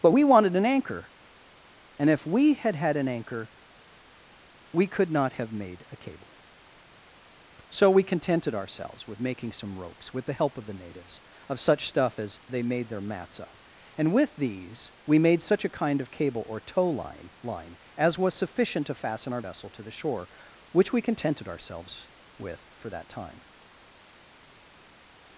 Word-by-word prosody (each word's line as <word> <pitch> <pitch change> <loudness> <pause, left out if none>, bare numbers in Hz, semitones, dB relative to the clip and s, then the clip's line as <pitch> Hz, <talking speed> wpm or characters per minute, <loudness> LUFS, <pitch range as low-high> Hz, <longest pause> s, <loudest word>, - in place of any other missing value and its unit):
But 170 - +9
we 275 - +7
wanted 220 -10 +8
an 190 +3 +4
anchor, 265 +2 0 0.9
and 145 +1 +4
if 155 -1 +3
we 260 - +5
had 225 -5 -1
had 155 -3 +1
an 140 -3 0
anchor, 115 -2 -7 1.2
we 180 +5 +3
could 190 -2 0
not 140 -4 +1
have 115 -3 -7
made 95 -4 -10
a - - -15
cable; - - -18 1.3
so 200 -1 +6
we 190 0 +7
contented 175 - -1
ourselves 100 +2 -8
with 105 0 -13
making 125 -2 -5
some 100 -2 -9
ropes 90 -2 -13
with 130 0 -6
the 145 -3 -6
help 140 -3 0
of 120 -5 -12
the 105 - -10
natives, 90 -1 -15 0.3
of - - -4
such - - +3
stuff - - 0
as 105 -3 -6
they 125 -1 -4
made 120 -1 -3
their 105 -3 -8
mats 100 -5 -9
of, - - -17 0.3
and 155 +4 +2
with 280 +2 +3
these 115 - -6 0.2
we 155 +1 +7
made 165 +1 +6
such 205 +4 +1
a - - -4
kind 145 -4 0
of 130 - -8
cable 135 -8 -2
or 110 -1 -8
tow 180 -1 +1
line 140 -8 -7
line 85 +1 -9 0.2
as 165 +3 +3
was 185 -1 +2
sufficient 190 -5 -1
to 145 - -5
fasten 115 +2 -6
our 120 - -4
vessel 120 - -11
to - - -16
the - - -14
shore, - - -5 0.4
which 185 +3 +4
we 245 - +3
contented 205 - -2
ourselves - - -11 0.3
with - - -12
for - - -13
that - - -11
time. - - -14
145 Hz, 175 wpm, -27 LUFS, 110-185 Hz, 1.3 s, But